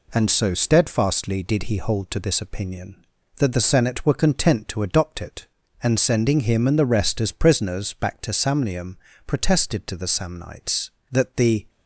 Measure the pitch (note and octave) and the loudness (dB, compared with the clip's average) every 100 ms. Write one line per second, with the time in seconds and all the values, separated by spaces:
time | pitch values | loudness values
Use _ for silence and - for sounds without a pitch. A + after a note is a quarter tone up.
0 | _ A#2+ G#2+ - G#2+ F2+ - D#3 E3+ - | _ 0 0 2 0 0 4 4 4 0
1 | G2 - - G2 F2+ G#2+ F#2 G2+ - G#2 | 0 -2 -4 -6 -2 -2 0 -2 0 -2
2 | F#2+ G2+ G2 - G#2 - F#2+ F#2 F#2+ F#2+ | -2 -6 -4 -6 -6 -6 -6 -8 -12 -18
3 | _ _ _ - C#3 B2 - C3+ A#2+ B2 | _ _ _ -2 0 2 2 2 2 0
4 | - C#3 D#3 C#3 F3 A#2 - A2 G2+ D#3 | 0 2 2 2 2 0 -2 -4 0 0
5 | D3+ - E2+ - - _ _ _ A#2+ A2+ | 0 -6 -12 -14 -20 _ _ _ -2 0
6 | - A2+ A2+ D3 A2+ A2+ B2 D3+ C3 A2 | 0 0 2 0 2 2 2 2 2 2
7 | G2 - A2 - E3 D3 G2 F#2 G2+ - | 0 -2 -4 4 4 4 0 -4 -8 -4
8 | G#2+ - - G2 C#3 D3 A2+ F2+ F2+ F#2 | -6 -4 -8 -4 -2 0 -2 -4 -8 -14
9 | _ - - C#3 - F#3 - G#2 - F2 | _ -20 -6 0 4 4 2 -6 -6 -8
10 | F2+ - F2+ F2 D#2+ - - - - _ | -4 -6 -6 -10 -12 -12 -8 -8 -8 _
11 | _ B2+ B2+ - A#2+ G#2+ - _ | _ -2 0 2 2 2 -4 _